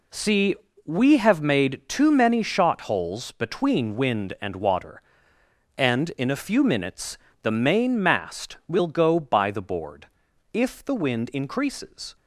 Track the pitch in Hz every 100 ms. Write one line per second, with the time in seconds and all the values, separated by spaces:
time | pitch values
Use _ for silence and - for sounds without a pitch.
0 | _ - 208 208 196 - _ _ - 165
1 | 262 302 220 170 147 143 139 135 - -
2 | 302 285 233 233 208 - 170 - - 101
3 | 85 104 - - 113 - 277 214 113 107
4 | 135 110 95 - 101 95 101 90 80 -
5 | _ _ _ _ _ _ _ - 131 123
6 | 165 - 127 139 - 233 269 117 90 -
7 | - - _ _ 113 110 127 208 247 240
8 | 180 113 80 - - - - 170 175 156
9 | 160 170 143 107 101 104 92 90 76 73
10 | - _ _ _ _ 208 247 - - 262
11 | 143 117 120 139 135 - 277 - - -
12 | - -